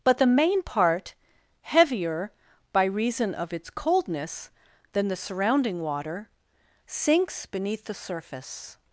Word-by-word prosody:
But 255 -1 +5
the 255 -1 +6
main 365 +6 +4
part, 180 - +1 0.5
(heavier, 205 - +3 0.4
by 190 -1 +5
reason 215 +1 -1
of 170 0 -6
its 170 -1 -7
coldness, 300 - -2 0.4
than 200 0 +1
the 185 - -3
surrounding 200 +2 0
water,) 155 +6 -5 0.6
sinks 335 +4 +1
beneath 205 +2 -5
the 215 - -7
surface. 165 -9 -10
200 Hz, 120 wpm, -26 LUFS, 175-255 Hz, 0.6 s, the